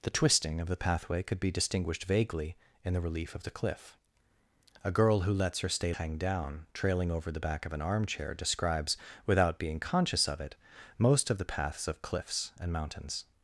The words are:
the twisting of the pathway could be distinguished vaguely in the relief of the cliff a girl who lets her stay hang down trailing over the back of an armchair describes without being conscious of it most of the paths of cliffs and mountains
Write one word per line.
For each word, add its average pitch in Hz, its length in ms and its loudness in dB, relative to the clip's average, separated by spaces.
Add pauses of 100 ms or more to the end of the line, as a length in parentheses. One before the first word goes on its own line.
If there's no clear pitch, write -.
the - 60 -2
twisting 80 500 2
of 85 80 -2
the 90 100 -2
pathway 87 440 0
could 95 180 -4
be 95 120 0
distinguished 85 540 -2
vaguely 85 500 0 (280)
in 90 100 0
the 90 80 2
relief 82 340 -4
of 87 80 -10
the - 80 -6
cliff - 460 -6 (840)
a 98 80 0
girl 107 300 6
who 95 120 2
lets 95 260 0
her 92 100 -2
stay 87 240 0
hang 80 260 -4
down 80 560 -2
trailing 90 380 2
over 82 180 -2
the 78 80 -4
back 78 260 -4
of 76 80 -6
an 76 100 -4
armchair 98 520 -2
describes 80 600 0 (300)
without 90 340 6
being 80 180 -2
conscious - 500 2
of 71 120 -4
it 76 160 -8 (420)
most 131 320 6
of 101 80 2
the 95 60 -4
paths - 420 -4
of - 160 -4
cliffs - 560 -4
and 87 140 -2
mountains 73 540 -6 (180)